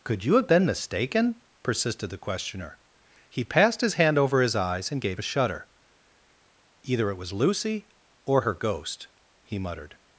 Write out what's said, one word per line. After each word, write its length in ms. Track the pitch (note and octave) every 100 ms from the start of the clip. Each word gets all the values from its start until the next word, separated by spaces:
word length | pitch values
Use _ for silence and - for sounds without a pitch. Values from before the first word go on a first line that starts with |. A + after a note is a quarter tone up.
"Could 220 | - G#2+
you 100 | A2
have 120 | A#3 -
been 180 | F3
mistaken?" 760 | F3+ F#2 - F#2 C3+ A3 A#3+ A3+ _ _
persisted 460 | - A2+ A#2+ - F#2+
the 80 | F#2+
questioner. 640 | - F#2 - F#2+ D#2+ - _ _ _ _ _
He 160 | -
passed 360 | A#2 D#3 G#3+ -
his 140 | A3+
hand 220 | F3+ D#3+ D3
over 240 | C#3 C3
his 140 | B2
eyes 360 | A2 F2+ F2+ -
and 100 | C#3+
gave 200 | G#2+ F2+
a 40 |
shudder. 460 | - C#3+ A#2+ F2 - _ _ _ _ _ _ _ _ _ _ _
"Either 280 | - A#2+ G#2
it 60 | F#2
was 160 | E2+
Lucy 560 | G2 D3 G#3 A3 G#3+ _ _ _ _ -
or 160 | C3+
her 120 | A#2
ghost," 540 | F2 A2 E2 - - - _ _ _
he 160 | _ G#2
muttered. 380 | F#2 D#2+ D2+ - _